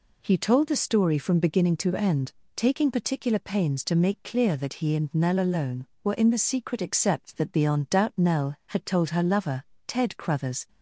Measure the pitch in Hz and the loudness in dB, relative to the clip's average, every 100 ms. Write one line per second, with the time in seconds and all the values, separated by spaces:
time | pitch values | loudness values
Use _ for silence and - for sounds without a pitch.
0 | _ _ - 180 - 254 302 - - 220 | _ _ 0 0 4 2 2 -2 0 2
1 | 180 151 - 175 160 185 175 165 185 175 | 2 0 2 2 2 2 2 2 -2 0
2 | 208 143 131 _ - - 240 269 294 240 | 0 0 -2 _ -18 -2 -2 2 0 0
3 | - 269 247 214 - 202 165 135 - 170 | -4 -4 -2 -2 -2 -2 0 -2 0 2
4 | 180 202 - 240 233 143 139 - 156 156 | 2 0 -4 0 0 0 -4 -4 -2 0
5 | 151 156 170 185 185 175 135 127 - _ | 0 0 0 2 0 -2 -4 -6 -10 _
6 | 202 208 226 233 - 262 - 240 185 - | -6 2 2 2 -2 -4 -4 -6 -4 -2
7 | 208 151 - - 151 156 151 147 143 190 | 0 -2 -4 -6 -2 2 2 0 0 0
8 | 220 - 175 160 139 151 _ 190 - 180 | 0 0 2 2 -2 -6 _ -8 -2 0
9 | 160 165 175 202 156 135 - - - 247 | 0 0 0 0 -2 -6 -8 -18 -8 -4
10 | 233 - - 143 131 127 - _ | -4 -4 -2 -2 -2 -6 -10 _